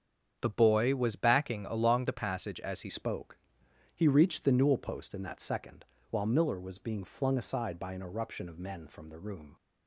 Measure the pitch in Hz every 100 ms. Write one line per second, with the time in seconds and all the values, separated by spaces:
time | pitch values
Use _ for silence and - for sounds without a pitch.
0 | _ _ _ _ 120 101 113 107 123 135
1 | 120 104 117 131 - 104 101 113 117 123
2 | 123 - 104 92 107 92 - 95 101 -
3 | 117 95 - - _ _ _ _ _ _
4 | 156 139 190 - 139 127 139 131 - -
5 | - 95 95 - - 113 73 78 - _
6 | _ 110 107 131 165 92 92 92 113 107
7 | 92 - 131 135 - 127 110 87 92 92
8 | 92 101 113 - 90 82 90 87 78 -
9 | 80 80 101 90 76 76 _ _